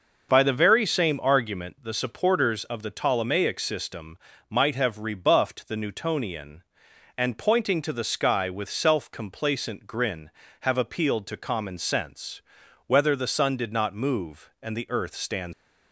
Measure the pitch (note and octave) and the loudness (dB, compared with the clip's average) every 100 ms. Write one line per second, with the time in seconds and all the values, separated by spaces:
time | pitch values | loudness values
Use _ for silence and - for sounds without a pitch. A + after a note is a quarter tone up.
0 | _ _ _ C3 C3+ B2+ F3+ A3+ G#3+ - | _ _ _ 6 6 4 6 6 2 2
1 | E3 C#3+ C3+ C#3 A2 G2 F2 - A#2 A2 | 2 2 2 2 2 -6 -8 -10 -8 -4
2 | B2+ - F3+ F3+ B2 A2 - A#2 G#2+ - | -6 0 2 4 2 0 -6 -8 -8 -2
3 | C#3+ B2 A2+ E3 D#3 F#2+ - G2 - F2 | 0 2 0 0 0 -2 -6 -6 -6 -10
4 | D#2+ E2 - - _ A2 C#3+ C3 B2+ G#2+ | -12 -18 -20 -20 _ 2 2 2 0 0
5 | A2 G2 F#2+ D#3+ G#2 - - A2 G#2+ - | -6 0 4 4 2 -4 -8 -4 -4 -6
6 | E3 D#3 G#2+ E2 D2 D#2+ _ _ _ - | -4 -2 -4 -8 -12 -18 _ _ _ -20
7 | _ - B2 A#2 - A#3 G#3+ F3 D3+ A#2+ | _ -4 -2 0 2 2 2 -2 -2 -4
8 | A2 - C3 G#2 F#2+ F#2 G#2 - D#3+ D#3 | -4 0 2 2 0 -4 -6 0 2 2
9 | - - G#2 - D3 C#3 - G2+ - A2+ | 0 -10 -10 -2 -2 -2 -4 -8 -8 -2
10 | A#2+ E2 D#2 _ - _ C3 B2 A#2 - | -2 -4 -12 _ -20 _ 0 0 0 0
11 | D3+ A2+ G2 G#2+ - A#2 G#2 F2+ - C3 | 0 0 -2 -10 -2 -2 -2 -6 -2 -2
12 | D2+ - - - _ - - _ _ C3 | -4 -12 -14 -14 _ -20 -20 _ _ 4
13 | D3 C3+ B2+ - C#3 B2+ A2+ A2+ G#2+ G2+ | 4 0 0 2 2 0 -2 0 -2 -2
14 | C3+ A#2+ E2 D2+ - _ A#2 A2 A#2 B2 | -2 -2 -4 -12 -20 _ -8 -6 -2 -4
15 | F2+ - - G2 F2 E2 _ _ _ | -4 -6 -4 -4 -6 -10 _ _ _